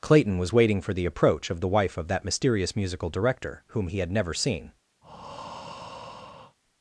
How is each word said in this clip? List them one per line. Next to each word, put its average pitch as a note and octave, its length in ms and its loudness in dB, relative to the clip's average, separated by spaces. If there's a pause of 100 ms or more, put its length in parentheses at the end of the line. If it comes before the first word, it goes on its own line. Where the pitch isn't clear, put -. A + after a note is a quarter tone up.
Clayton G#2 380 6
was F2+ 120 0
waiting G#2+ 300 6
for G2 140 -4
the F2+ 100 0
approach F2 460 2
of E2+ 100 -4
the F#2+ 60 0
wife F#2+ 280 2
of E2 120 -6
that F#2 180 -2
mysterious G2+ 500 0
musical F2+ 360 -2
director F#2+ 560 -2
whom G2+ 200 -4
he F#2+ 120 -4
had F2 120 -2
never F#2 220 0
seen. - 380 -4 (2000)